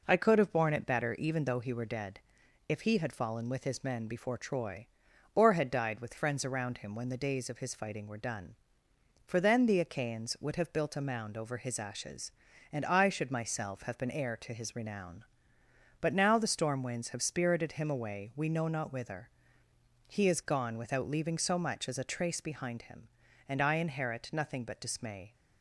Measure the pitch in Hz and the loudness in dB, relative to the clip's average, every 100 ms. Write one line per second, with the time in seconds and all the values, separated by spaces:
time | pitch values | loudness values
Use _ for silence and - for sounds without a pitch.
0 | - 185 - 220 202 160 160 151 - 120 | 4 4 8 6 6 4 4 2 2 0
1 | 117 110 156 160 135 123 117 120 110 117 | 2 0 0 2 2 0 -2 -4 -4 -4
2 | 101 101 _ _ _ _ - 156 220 220 | -6 -10 _ _ _ _ -6 -2 2 2
3 | 160 - 117 113 117 131 139 123 135 120 | 0 -2 -2 -2 -4 -4 -4 -4 -4 -4
4 | 110 117 - 120 - 135 110 92 117 _ | -6 -6 -6 -6 -4 -4 -4 -8 -14 _
5 | _ - _ - 226 170 131 127 113 107 | _ -20 _ 6 8 6 2 0 0 -4
6 | 120 - 151 143 135 131 123 123 104 107 | -10 -2 -2 0 -2 -2 -2 -4 -8 -6
7 | 123 127 143 131 120 120 127 - 107 107 | -4 -2 -2 -2 -4 -8 -8 -6 -8 -8
8 | 104 107 127 107 90 - _ _ _ _ | -10 -6 -6 -6 -8 -16 _ _ _ _
9 | _ _ - 180 202 240 240 190 165 - | _ _ 0 4 6 6 6 4 2 -2
10 | 120 113 113 - 143 147 165 160 147 147 | -2 -4 -6 -4 -4 -2 0 0 -2 -2
11 | 139 123 107 110 113 123 127 117 104 98 | -4 -4 -6 -8 -6 -6 -4 -4 -6 -8
12 | - - - _ _ - - 151 139 185 | -12 -10 -12 _ _ -20 -8 -4 2 4
13 | 196 - 131 127 113 - 104 98 - - | 4 2 -2 -2 -2 -4 -4 -6 -6 -4
14 | 123 151 127 110 - 113 113 123 110 101 | -4 -2 -4 -4 -8 -8 -8 -6 -8 -8
15 | 90 92 - _ _ _ _ _ _ _ | -10 -14 -20 _ _ _ _ _ _ _
16 | 165 185 196 226 214 - 156 135 127 120 | 2 4 6 6 4 2 2 2 -2 -4
17 | 120 123 - - 175 175 160 - 151 135 | -6 -4 -2 2 4 4 0 -2 -2 0
18 | 110 101 107 143 156 160 160 160 156 131 | -2 -6 -8 -2 0 2 0 0 -2 -6
19 | 120 92 - _ _ _ _ _ _ _ | -6 -10 -12 _ _ _ _ _ _ _
20 | _ - 196 170 - 143 120 113 120 135 | _ 4 4 4 2 0 0 -4 -2 -2
21 | 120 151 160 165 - 180 170 113 - 131 | 0 -2 0 0 0 2 0 -2 -4 -4
22 | - - 175 - 156 139 127 117 - - | -4 -2 -2 -2 -6 -6 -6 -6 -10 -18
23 | 113 _ _ - - 139 143 160 170 135 | -18 _ _ -20 -4 2 4 4 0 -2
24 | 123 117 - 151 147 135 110 107 117 - | -4 -4 -4 -4 -2 -4 -6 -8 -6 -6
25 | 120 101 87 _ _ _ | -8 -10 -16 _ _ _